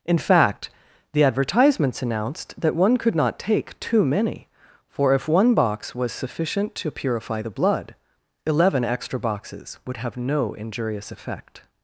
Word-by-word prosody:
In 175 0 +3
fact, - - +3 0.4
the 150 0 +5
advertisements 145 - +3
announced 115 +2 -5
that 160 - +1
one 195 +9 +4
could 230 -1 0
not - - +1
take 220 - -2
too 225 -5 +2
many; 205 +11 -1 0.4
for 140 -1 +2
if 135 +2 0
one 195 +10 +5
box 110 - 0
was 125 -1 -3
sufficient 165 +10 -4
to 155 - -4
purify 115 -5 -3
the 115 +1 -6
blood, 95 - -1 0.5
eleven 155 -3 +3
extra 125 +1 -3
boxes 105 -4 -6
would 125 -2 -7
have 120 +1 -6
no 125 -1 -1
injurious 110 -1 -6
effect. - - -11
135 Hz, 150 wpm, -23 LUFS, 120-175 Hz, 0.5 s, the